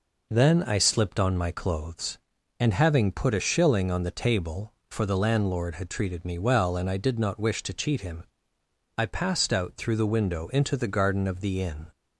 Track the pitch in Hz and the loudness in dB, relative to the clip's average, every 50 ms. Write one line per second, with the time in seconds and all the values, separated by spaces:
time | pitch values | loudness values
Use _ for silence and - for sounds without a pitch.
0 | _ _ _ _ _ _ 107 113 131 151 165 170 - - 107 98 - - - 120 | _ _ _ _ _ _ 4 6 6 6 6 4 2 2 0 2 2 2 2 2
1 | 107 - - - 95 92 92 90 87 85 - - - 95 82 78 78 82 82 - | 0 2 2 0 2 2 2 0 -2 -2 -4 -4 -2 -2 -2 -2 -4 -10 -10 -10
2 | - - - _ _ _ _ _ _ _ _ _ 120 117 95 95 151 165 147 135 | -10 -10 -10 _ _ _ _ _ _ _ _ _ 2 2 4 4 4 4 6 4
3 | 107 98 - - - 135 110 92 - - - - 175 156 117 98 92 92 90 90 | 2 2 0 0 0 0 0 0 -2 -2 0 2 4 4 4 2 0 0 0 0
4 | 87 85 - - - 120 120 101 82 80 80 92 107 - _ _ _ _ - - | -2 -4 -6 -2 0 0 0 0 -2 -4 -6 -8 -10 -12 _ _ _ _ -4 -4
5 | 113 95 101 92 104 110 113 110 101 95 92 90 85 87 80 - 98 - - - | -2 0 0 2 2 2 2 2 2 2 0 -2 -2 -4 -6 -8 -10 -8 -4 -4
6 | 104 90 87 82 - 90 87 85 95 120 131 113 92 90 90 90 92 95 95 98 | -4 -4 -4 -6 -6 -6 -6 -2 0 2 2 4 2 2 0 0 -2 -2 -2 0
7 | 101 135 123 113 110 101 92 - 104 110 104 - - - - - - 143 147 123 | -2 -2 0 0 -2 -2 -2 0 -2 -2 -2 -2 -6 -8 -8 -6 -4 -2 -2 -2
8 | - 90 85 82 - _ _ _ _ _ _ _ _ _ _ _ _ _ _ - | -4 -8 -10 -10 -14 _ _ _ _ _ _ _ _ _ _ _ _ _ _ -4
9 | 113 107 - - 170 190 180 - - - 120 95 90 - - - - 120 113 110 | -4 -4 -2 -4 -2 -2 0 -2 0 0 0 -2 -2 -4 -8 -8 -4 -2 0 0
10 | 110 104 110 113 107 92 87 80 80 - - 139 143 - 147 123 123 104 98 104 | 0 2 2 2 0 0 -2 -4 -6 -2 0 0 0 0 0 -2 -2 -2 0 0
11 | 98 98 98 98 98 95 92 90 98 101 95 95 92 85 76 78 80 80 _ _ | 0 2 2 0 0 -2 -2 -2 -4 -4 -2 -2 -2 -4 -4 -8 -12 -16 _ _
12 | _ _ _ | _ _ _